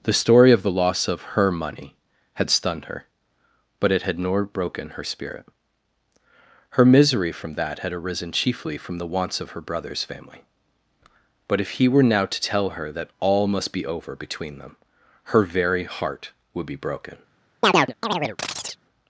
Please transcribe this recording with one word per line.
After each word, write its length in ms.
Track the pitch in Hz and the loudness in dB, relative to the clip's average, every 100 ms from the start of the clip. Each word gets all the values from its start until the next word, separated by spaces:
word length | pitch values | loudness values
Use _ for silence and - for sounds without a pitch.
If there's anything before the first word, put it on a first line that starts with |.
The 100 | - | 0
story 380 | 104 - 120 127 | 0 6 8 8
of 120 | 113 | 6
the 80 | 98 | 4
loss 360 | 90 90 92 - | 0 0 0 -4
of 300 | 87 - - | -4 -4 0
her 140 | 98 | 2
money 420 | 87 78 - 71 _ _ _ _ | 0 -6 -8 -18 _ _ _ _
had 160 | - 92 | -4 0
stunned 360 | - 92 80 | 0 -2 -6
her, 200 | - - - _ _ _ _ _ _ _ | -8 -12 -12 _ _ _ _ _ _ _
but 120 | 101 | 2
it 100 | 92 | 2
had 160 | 95 87 | 0 -4
nor 260 | 92 98 | -2 -2
broken 480 | 101 - 90 - 80 | -2 -4 -4 -6 -10
her 120 | - | -12
spirit. 420 | 73 - 69 - - _ _ _ _ _ _ _ _ _ _ _ _ | -10 -10 -10 -12 -16 _ _ _ _ _ _ _ _ _ _ _ _
Her 160 | - | 6
misery 460 | 123 135 147 123 85 | 8 8 8 2 -2
from 220 | 80 85 | -4 -8
that 260 | 78 76 76 | -4 -4 -4
had 140 | 92 | -6
arisen 380 | 87 90 87 87 | -6 -6 -6 -6
chiefly 460 | - - - 156 147 | -2 -2 -4 -8 -10
from 200 | - 87 | -8 -8
the 80 | |
wants 340 | 87 92 90 - | -4 -2 -2 -6
of 120 | 87 | -8
her 100 | 85 | -12
brother's 420 | 78 85 76 73 | -6 -8 -6 -8
family. 380 | - - 65 - _ _ _ _ _ _ _ _ _ _ - | -8 -10 -14 -20 _ _ _ _ _ _ _ _ _ _ -4
But 100 | 101 | -2
if 120 | 98 | -2
he 180 | - 127 | 2 4
were 140 | 139 | 6
now 220 | 127 107 | 4 2
to 160 | 98 - | 0 -4
tell 300 | - 101 98 | -2 -2 -2
her 220 | 82 76 | -6 -8
that 160 | 78 82 _ | -8 -10 _
all 300 | 98 101 101 | 2 2 2
must 240 | 98 - | -2 -4
be 120 | 92 | -6
over 300 | 69 82 - | -6 -6 -8
between 420 | 69 73 - 80 69 | -12 -12 -10 -10 -12
them, 200 | 67 - _ _ _ _ | -18 -20 _ _ _ _
her 200 | - 113 | 4 4
very 400 | 92 90 87 90 | 4 2 2 0
heart 480 | 87 - 78 67 - _ _ | -2 -6 -6 -6 -14 _ _
would 140 | 87 73 | -8 -8
be 100 | 71 | -8
broken. 400 | 78 69 - - _ _ _ _ 214 156 135 - 190 196 139 98 - - - - _ _ | -8 -8 -10 -20 _ _ _ _ 4 6 2 -2 -4 -4 -4 -6 -10 -8 -12 -14 _ _